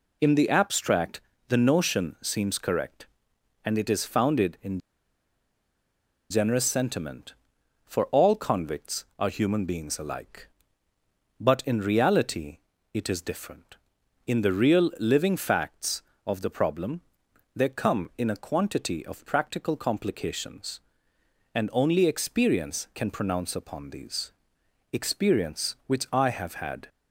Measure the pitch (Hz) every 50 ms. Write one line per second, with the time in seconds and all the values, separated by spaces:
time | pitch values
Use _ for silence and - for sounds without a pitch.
0 | _ _ _ _ 151 147 147 143 143 - 127 180 202 - - - - - 107 87
1 | 82 - - - _ _ _ _ _ _ 127 120 120 127 147 175 175 - - 104
2 | 90 78 - _ - - - 107 104 98 - - - 101 90 80 67 - _ _
3 | - _ _ _ _ _ _ _ _ _ _ _ _ 107 107 107 104 - 107 95
4 | - - - 120 120 143 156 127 98 87 - _ - 98 95 92 _ _ _ _
5 | _ _ _ _ _ _ _ _ _ _ _ _ _ _ _ _ _ _ _ _
6 | _ _ _ _ _ _ - 110 104 110 120 127 123 - - 131 127 123 - 98
7 | 80 71 64 62 - - - _ _ _ _ _ _ _ _ _ _ _ - 110
8 | 104 - - 135 170 202 214 - - - 120 92 82 73 78 73 _ - - -
9 | - _ _ - 98 98 - - 110 98 104 107 95 87 87 82 78 73 - -
10 | 76 73 65 64 55 _ - - - _ _ _ _ _ _ _ _ _ _ _
11 | _ _ _ _ _ _ _ _ 110 123 135 131 - 139 120 107 95 101 104 110
12 | 123 170 208 175 - - - 92 76 73 76 _ _ _ _ _ _ _ - 107
13 | - - 98 87 - - 104 - - - - - _ _ - _ _ _ _ _
14 | _ _ _ _ _ - 123 120 104 101 92 95 117 139 165 180 180 160 - -
15 | 110 110 131 147 165 196 190 - - - 107 87 78 - _ _ - - - -
16 | _ _ _ _ _ 104 98 92 95 95 - - 98 80 76 82 85 113 156 175
17 | _ _ _ _ _ _ _ _ _ _ _ 117 131 135 - - - 220 156 101
18 | 85 - _ - 120 110 104 - - - 143 165 202 202 - - - - 90 78
19 | - - - - - - - 143 151 _ - 170 - - 156 - - 131 107 -
20 | - 104 - - - 82 - - - - - - - - - - _ _ _ _
21 | _ _ _ _ _ _ _ _ _ _ _ 120 107 104 - 123 135 156 170 185
22 | 185 160 147 - - - _ 226 247 226 135 90 78 - - - - _ _ -
23 | 113 104 - - 110 95 90 90 90 - - 92 - - - 76 71 69 65 69
24 | - - - - - - _ _ _ _ _ _ _ _ _ _ _ _ - 123
25 | - - - _ 202 208 170 110 87 78 76 - - - - _ _ - 131 131
26 | - _ - 131 135 127 - - 95 87 - - - 73 65 - - - _ _
27 | _ _